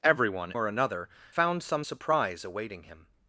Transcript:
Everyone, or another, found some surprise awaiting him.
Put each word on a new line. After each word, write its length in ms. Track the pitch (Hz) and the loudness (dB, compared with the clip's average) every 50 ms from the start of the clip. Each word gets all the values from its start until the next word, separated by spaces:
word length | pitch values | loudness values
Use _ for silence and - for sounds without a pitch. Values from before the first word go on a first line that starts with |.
| - | 6
Everyone, 480 | 156 156 123 120 104 95 92 87 87 95 | 4 6 6 4 2 2 -2 -4 -4 -2
or 120 | 120 110 | -2 -2
another, 420 | 104 104 117 135 127 101 87 87 - - - - - | 0 0 0 0 0 0 -6 -8 -10 -14 -20 -20 -6
found 340 | - - 170 175 175 175 - | 0 0 2 2 0 -2 -2
some 220 | - 160 151 147 | -2 -2 -2 -2
surprise 600 | - 151 131 - - 156 151 120 95 90 85 - | -6 -8 -8 0 2 2 4 2 0 -2 -6 -10
awaiting 400 | 95 87 104 110 110 98 87 82 | -8 -6 -6 -6 -6 -10 -14 -14
him. 240 | 82 82 82 80 _ _ _ _ | -18 -20 -20 -20 _ _ _ _